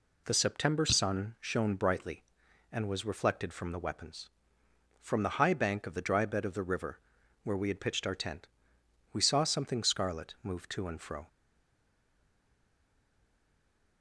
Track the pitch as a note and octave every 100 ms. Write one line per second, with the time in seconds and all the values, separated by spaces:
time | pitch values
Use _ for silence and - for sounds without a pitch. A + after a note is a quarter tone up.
0 | _ _ - A#2+ - - D3 D#3 D#3 -
1 | G2 F#2+ G#2 - - A#2+ G#2+ G2 G2 F#2
2 | F2+ - _ _ _ _ _ B2 G#2 F#2+
3 | G#2+ F#2+ G#2+ - F#2 - F2+ F2 E2+ -
4 | E2 - - _ _ _ _ _ _ _
5 | - A2+ G2 - D3+ E3+ G#2+ G#2 - F2+
6 | F2 G2 G#2+ G#2 G2+ F#2+ F2+ F2+ D#2 -
7 | _ _ _ _ A#2+ G2 G2+ F#2 - -
8 | G2 F#2+ - D2+ - _ _ _ _ _
9 | _ A2 - C#3+ D#3 - C#3 B2 - -
10 | F#2 D#2+ D#2+ - G2+ F2 - - F2+ D#2+
11 | - D2+ D#2 _ _ _ _ _ _ _
12 | _ _ _ _ _ _ _ _ _ _
13 | _ _ _ _ _ _ _ _ _ _